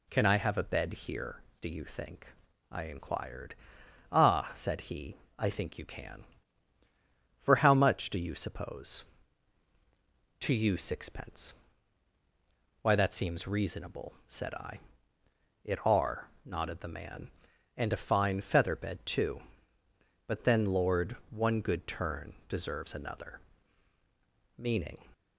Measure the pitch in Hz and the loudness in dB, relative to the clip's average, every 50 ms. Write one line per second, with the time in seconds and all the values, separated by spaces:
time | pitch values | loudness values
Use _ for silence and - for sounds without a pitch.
0 | _ _ - 135 110 98 101 104 - 113 104 104 90 - - 87 82 87 98 - | _ _ 0 4 4 6 4 4 2 2 0 0 -2 0 0 0 0 0 -4 -8
1 | - - - 57 - 60 - - - - _ _ - 85 82 82 73 - - - | -8 -6 -6 -6 -6 -8 -12 -14 -20 -20 _ _ -8 -6 -6 -6 -8 -8 -10 -10
2 | - - - - - - - - - _ _ _ _ _ - - 82 80 73 67 | -10 -10 -12 -16 -18 -20 -20 -20 -20 _ _ _ _ _ -8 -8 -8 -8 -10 -12
3 | - - - - 65 64 62 65 65 - - - - - - - - - - - | -6 -6 -6 -6 -4 -8 -12 -12 -12 -14 -16 -18 -20 -20 -20 -20 -20 -20 -20 -20
4 | - - - 156 160 117 87 73 - - - - - 98 87 - - - 85 73 | -14 0 4 6 6 6 6 2 -2 -4 -4 -2 0 0 -2 -4 -6 -10 -10 -8
5 | 71 69 - - - _ _ - 117 104 - - 92 80 - - 78 - - - | -10 -12 -14 -16 -20 _ _ -2 -2 -2 -2 -2 -6 -6 -8 -12 -12 -12 -12 -14
6 | 62 50 52 52 53 - - _ _ _ _ _ _ _ _ _ _ _ _ _ | -12 -14 -14 -16 -18 -20 -20 _ _ _ _ _ _ _ _ _ _ _ _ _
7 | _ _ _ _ _ _ _ _ - - 139 - - 143 139 135 139 131 - - | _ _ _ _ _ _ _ _ 4 4 4 8 8 8 8 8 6 4 4 2
8 | - - - 92 85 87 76 - - - - - - - - 69 64 - - - | -2 -2 -2 -2 -2 -2 -2 -2 -2 -4 -4 -6 -8 -8 -8 -6 -4 -4 -4 -4
9 | - - _ _ _ _ _ _ _ _ _ _ _ _ _ _ _ _ _ _ | -6 -12 _ _ _ _ _ _ _ _ _ _ _ _ _ _ _ _ _ _
10 | _ _ _ _ _ _ _ _ - - 131 110 110 107 92 - - - 92 - | _ _ _ _ _ _ _ _ -2 0 2 4 4 2 4 4 2 2 0 0
11 | - - - - - - - - - - - - _ _ _ _ _ _ _ _ | -4 -6 -6 -8 -10 -8 -8 -8 -8 -8 -8 -16 _ _ _ _ _ _ _ _
12 | _ _ _ _ _ _ _ _ _ _ _ _ _ _ _ _ _ 110 104 101 | _ _ _ _ _ _ _ _ _ _ _ _ _ _ _ _ _ 4 6 6
13 | 98 - - - 101 85 85 85 - 95 101 104 104 92 - 85 80 - - - | 4 4 4 2 2 0 -2 -4 -2 -2 0 0 0 0 -2 -6 -8 -10 -12 -10
14 | - - - - _ _ - - - - - - - - - - - - - _ | -12 -12 -14 -18 _ _ -2 -2 -2 -2 -6 -8 -10 -10 -12 -14 -18 -20 -20 _
15 | _ _ _ _ _ _ _ _ _ _ _ _ _ 104 98 - - 110 107 92 | _ _ _ _ _ _ _ _ _ _ _ _ _ -4 -4 0 4 4 4 4
16 | 71 58 58 - - - - - _ 135 92 82 80 80 87 85 - 87 87 85 | 4 0 -4 -6 -10 -16 -20 -20 _ -8 -4 -4 -2 -4 -4 -8 -10 -10 -10 -10
17 | 85 82 - - - - - _ - _ _ _ _ _ _ - 120 107 104 - | -10 -10 -12 -12 -12 -14 -18 _ -20 _ _ _ _ _ _ -2 0 0 0 -2
18 | - - 113 101 101 101 95 98 - - - 147 123 95 82 - - 90 92 - | 2 2 4 4 4 2 0 -2 -2 4 4 4 4 4 -2 -4 -4 -8 -8 -6
19 | - - - - 101 76 67 - - - - _ _ _ _ _ _ _ _ _ | -4 -2 0 0 0 0 -2 -8 -12 -18 -20 _ _ _ _ _ _ _ _ _
20 | _ _ _ _ _ - 110 - - 127 117 110 107 98 92 92 90 92 92 87 | _ _ _ _ _ -6 -6 0 4 4 4 6 4 4 4 4 4 4 4 2
21 | 90 98 - - - - 113 107 113 113 113 110 101 - 90 85 - - - - | 2 0 -4 -12 -12 -14 -4 0 0 2 2 0 0 0 0 0 -2 -8 -6 -4
22 | 87 80 76 71 73 71 - - - - - 85 - 82 73 76 78 - - 76 | -2 -2 -2 -6 -8 -12 -16 -18 -10 -6 -4 -4 -2 -4 -4 -4 -4 -6 -6 -6
23 | 69 - - - - - - - - _ _ _ _ _ _ _ _ _ _ _ | -8 -8 -10 -10 -12 -14 -14 -18 -20 _ _ _ _ _ _ _ _ _ _ _
24 | _ _ _ _ _ _ _ _ _ _ _ - 120 120 117 101 - - - - | _ _ _ _ _ _ _ _ _ _ _ -4 -2 0 0 0 0 -4 -10 -14
25 | - - - _ _ _ _ | -20 -20 -20 _ _ _ _